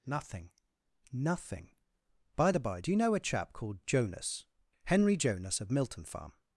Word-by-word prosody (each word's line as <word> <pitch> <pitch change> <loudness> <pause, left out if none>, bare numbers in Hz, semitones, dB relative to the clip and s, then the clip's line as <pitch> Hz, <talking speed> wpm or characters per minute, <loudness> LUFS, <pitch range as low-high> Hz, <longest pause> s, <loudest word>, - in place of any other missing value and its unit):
"Nothing! 105 - -7 0.6
Nothing! 165 +7 -4 0.6
By 190 - +6
the 175 - +2
by, 95 -8 -5
do 170 - -2
you 205 - +3
know 230 -1 +4
a 195 - +2
chap - - -3
called 105 -5 -10
Jonas 120 -10 -1 0.4
Henry 200 +2 +5
Jonas, 95 - 0
of 105 +2 -9
Milton 135 -11 -1
Farm?" 80 - -12
135 Hz, 155 wpm, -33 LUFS, -, 0.6 s, By